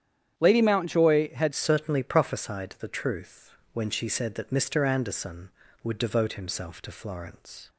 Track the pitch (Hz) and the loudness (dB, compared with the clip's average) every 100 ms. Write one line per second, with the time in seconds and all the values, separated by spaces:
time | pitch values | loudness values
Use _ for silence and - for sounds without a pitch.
0 | _ _ _ _ 170 233 220 202 170 170 | _ _ _ _ 6 8 6 4 2 4
1 | 165 151 156 127 156 - - 151 - 143 | 6 6 2 -2 -2 0 0 0 2 -2
2 | - 165 143 117 - 98 95 - 110 - | 2 2 2 -4 -6 -8 -8 -10 -10 -4
3 | 135 92 - - - _ _ 120 107 - | -4 -4 -10 -20 -20 _ _ -6 -4 -4
4 | 113 - 117 104 - 135 - 156 139 131 | -4 -4 -4 -6 -2 -2 0 0 0 0
5 | 113 - 95 85 92 _ _ _ 117 107 | -2 -6 -8 -12 -16 _ _ _ -6 -4
6 | 113 117 110 - 92 - 85 - - - | 0 0 0 -4 -6 -6 -8 -12 -14 -12
7 | 107 90 85 73 - - - | -8 -8 -10 -14 -18 -18 -18